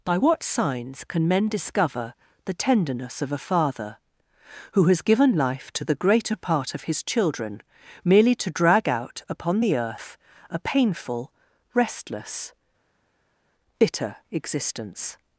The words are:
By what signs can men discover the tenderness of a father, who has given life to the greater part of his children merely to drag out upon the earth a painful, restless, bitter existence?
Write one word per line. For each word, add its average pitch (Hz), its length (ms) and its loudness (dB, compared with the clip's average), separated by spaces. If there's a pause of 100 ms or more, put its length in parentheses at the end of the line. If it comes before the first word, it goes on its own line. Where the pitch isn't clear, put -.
By 175 140 0
what 214 240 2
signs 135 640 -2
can 165 240 0
men 190 200 2
discover 165 680 -2 (300)
the 190 80 -6
tenderness 143 680 0
of 139 100 -4
a 143 60 -4
father, 139 600 -2 (760)
who 190 120 6
has 175 160 4
given 233 340 4
life 135 380 -2
to - 120 -6
the 151 100 0
greater 214 400 2
part 151 380 -2
of - 100 -8
his - 200 -4
children 131 580 -2 (420)
merely 214 320 6
to - 140 -4
drag 170 400 2
out 120 400 -4
upon 180 320 -2
the 196 180 2
earth 117 400 -6 (320)
a - 80 -6
painful, 165 760 -2 (420)
restless, - 800 -4 (1200)
bitter 139 380 0 (160)
existence? - 840 -6 (200)